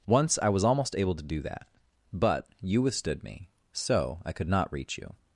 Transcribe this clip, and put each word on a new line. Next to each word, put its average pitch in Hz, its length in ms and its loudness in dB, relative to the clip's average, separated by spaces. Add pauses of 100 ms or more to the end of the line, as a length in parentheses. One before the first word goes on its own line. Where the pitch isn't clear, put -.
Once 139 340 4
I 107 80 4
was 98 140 4
almost 127 320 2
able 95 180 2
to 76 100 -6
do 76 180 -4
that, - 260 -8 (440)
but, 90 360 0 (120)
you 98 220 0
withstood 123 420 -2
me, - 280 -16 (200)
so 80 540 -2
I 78 80 -6
could 80 160 -4
not 92 240 2
reach 69 240 -6
you. 50 180 -14 (200)